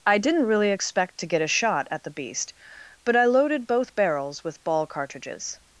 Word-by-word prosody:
"I 205 0 +7
didn't 290 +4 +2
really 210 -2 +3
expect 185 -1 -1
to 180 - -5
get 165 -1 +1
a 160 - 0
shot 215 +9 +2
at - - -5
the - - -10
beast, - - -6 0.5
but 240 0 +3
I 240 0 +7
loaded 265 +1 +3
both 245 +1 0
barrels 145 -8 -1
with 165 -2 -9
ball 160 -2 0
cartridges. 140 -2 -8
205 Hz, 195 wpm, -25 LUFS, 160-240 Hz, 0.5 s, I